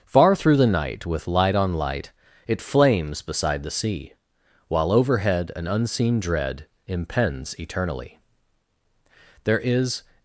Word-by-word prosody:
Far 195 - +7
through 155 -6 +4
the 130 -3 +6
night, 85 -4 -2
with 80 -1 -5
light 95 +3 +3
on 95 -3 +1
light, 70 -3 -5 0.3
It - - -2
flames 115 - +3
beside 75 -2 -2
the 75 - -8
sea; 105 -5 -4 0.5
While 80 +3 0
overhead 105 -8 +2
an 85 -1 -7
unseen 115 +4 0
dread 75 -6 -3 0.2
Impends 85 - -3
eternally. 85 -7 -6 1.3
There 110 +1 +3
is 125 0 -1
90 Hz, 130 wpm, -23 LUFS, 80-115 Hz, 1.3 s, Far